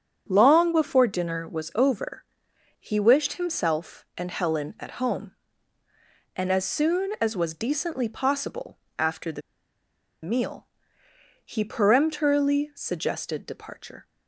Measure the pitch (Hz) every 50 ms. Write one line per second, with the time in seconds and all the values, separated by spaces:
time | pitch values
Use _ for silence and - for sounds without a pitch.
0 | _ _ _ _ _ - 185 196 226 269 311 330 349 349 330 320 311 - - 262
1 | 247 214 - 175 175 170 165 165 165 165 185 160 156 - - - 262 277 233 -
2 | - - - - _ _ _ _ _ _ _ _ _ _ _ _ _ - 208 214
3 | 202 220 254 302 - - - - 349 349 - - - 165 156 156 175 - - -
4 | _ _ _ - 180 180 - - 185 165 160 151 147 147 - - 143 123 - -
5 | 247 247 196 147 - 185 _ _ _ _ _ _ _ _ _ _ _ _ _ _
6 | _ _ _ _ _ _ _ - 185 185 185 190 185 - - - 294 320 349 370
7 | 381 392 415 - - 220 220 190 170 160 160 _ 220 247 294 - - 339 320 -
8 | 247 220 220 - - 269 285 277 - - - - - - - _ _ _ _ -
9 | 160 160 160 - - 165 151 - - _ _ _ _ _ _ _ _ _ _ _
10 | _ _ _ _ - 165 220 262 220 147 - - _ _ _ _ _ _ _ _
11 | _ _ _ _ _ _ _ _ _ - - 226 208 214 - - 214 202 226 269
12 | 302 320 302 - 311 285 285 294 285 277 285 285 294 294 _ - - - 180 165
13 | - - - - - - 160 147 143 - - - - - - - - - - -
14 | - _ _ _ _